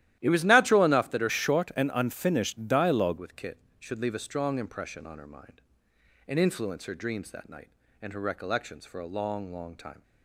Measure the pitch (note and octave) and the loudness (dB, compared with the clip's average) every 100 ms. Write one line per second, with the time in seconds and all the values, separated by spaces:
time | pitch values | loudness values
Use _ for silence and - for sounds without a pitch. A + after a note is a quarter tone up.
0 | _ _ - E3+ F3+ A#3+ - G#3+ E3+ C#3 | _ _ 0 2 8 6 8 6 8 6
1 | - A#2 A2+ - - D3 F3 - C3+ - | 2 -2 -2 0 2 2 0 -2 0 0
2 | B2 - F3+ D3+ G2 - A2 C3 F3 B2+ | -2 0 0 2 0 -4 2 2 4 4
3 | F2+ E2+ F2 - F2+ - _ _ - A2+ | 2 0 -8 -12 -12 -12 _ _ -10 -4
4 | A#2+ G#2+ - C#3+ C#3+ C3+ G2+ - F2 - | -4 -4 -6 -4 -2 -2 -6 -8 -10 -12
5 | D#2+ D#2 D2 C#2+ - _ _ _ _ _ | -14 -14 -16 -18 -20 _ _ _ _ _
6 | _ _ - D3 F#3 - G#2+ E2+ - E2 | _ _ -4 2 2 2 -4 -4 -8 -6
7 | A#2 A2 - - - D#2 - _ _ _ | -4 -6 -8 -14 -16 -20 -20 _ _ _
8 | G#2 G2+ G2+ F#2 F#2 A#2 - D#2 - F#2+ | -10 -4 -4 -4 -4 -4 -4 -18 -14 -12
9 | E2+ G2+ G#2 G#2 F#2+ F2 E2+ E2 D#2 - | -8 -4 -4 -4 -8 -10 -12 -12 -16 -18
10 | _ _ | _ _